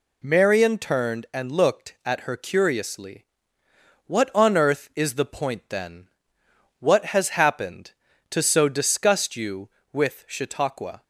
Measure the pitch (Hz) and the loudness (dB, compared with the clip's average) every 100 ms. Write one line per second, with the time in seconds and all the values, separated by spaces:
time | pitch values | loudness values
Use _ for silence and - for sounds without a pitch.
0 | _ _ 135 165 196 214 226 220 - 139 | _ _ 0 4 6 4 4 0 -2 -2
1 | 120 113 - 135 127 156 156 - - _ | 0 -6 -8 -10 -6 2 2 2 -18 _
2 | - 123 - 123 - 185 190 117 98 - | -6 -6 -6 -10 -4 0 0 0 -6 -12
3 | 95 107 _ _ _ _ _ _ _ _ | -16 -18 _ _ _ _ _ _ _ _
4 | _ 180 262 202 220 185 147 143 - - | _ -2 0 4 4 4 2 0 -6 -4
5 | 151 123 139 - 143 110 _ 98 90 87 | -4 -2 -4 -4 -6 -6 _ -8 -8 -14
6 | 92 _ _ _ _ _ _ _ 131 208 | -20 _ _ _ _ _ _ _ 2 2
7 | 190 202 185 - 151 - 95 90 95 _ | 2 -2 -2 2 2 2 -10 -10 -20 _
8 | _ _ _ 170 156 165 147 135 - - | _ _ _ -2 2 2 2 0 -4 0
9 | 208 196 - 120 107 95 101 _ _ 135 | 2 0 -4 -6 -8 -8 -14 _ _ -4
10 | 139 - _ - 131 - 139 - 92 - | -4 -4 _ -10 -10 -4 -6 -4 -12 -12